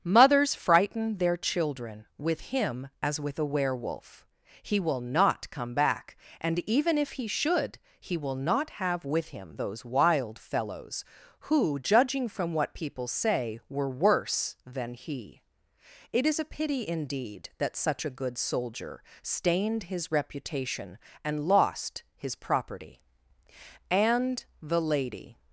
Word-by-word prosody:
Mothers 275 +9 +8
frighten 205 +5 +4
their 175 -1 +2
children 125 -12 -2
with 160 +1 -1
him 200 - -2 0.2
as 150 +1 0
with 145 -1 -5
a 155 - +1
werewolf." 135 -4 -3 0.4
"He 205 - +1
will 155 -9 -1
not 160 +11 +3
come 120 -4 -6
back, 145 - +1 0.2
and 165 +1 0
even 295 +8 +3
if 290 -1 0
he 250 -4 -5
should 305 +11 +1 0.2
he 175 - -3
will 140 -4 -4
not 180 - 0
have 175 -4 -2
with 155 +3 0
him 95 -6 -13
those 110 +4 -5
wild 130 -3 +3
fellows, - - -5 0.5
who, 160 - +3
judging 250 - +4
from 175 -5 -3
what 150 -2 0
people 130 -6 -6
say, 125 - 0
were 140 0 -2
worse 190 +12 +2
than 125 -1 -6
he. 125 -3 -9 0.7
It 245 +4 +2
is 310 0 +3
a 315 - -1
pity 290 -5 -3
indeed 135 - -5
that - - -2
such - - 0
a 135 -4 -5
good 125 -2 -4
soldier 120 0 -3 0.2
stained 200 +4 0
his 175 -2 -5
reputation 140 - -3 0.3
and 150 0 -1
lost 195 +6 +2
his - - -6
property." - - -3 0.9
"And 240 +6 +3 0.2
the 170 +2 +1
lady." 140 - -3
160 Hz, 140 wpm, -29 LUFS, 130-210 Hz, 0.9 s, Mothers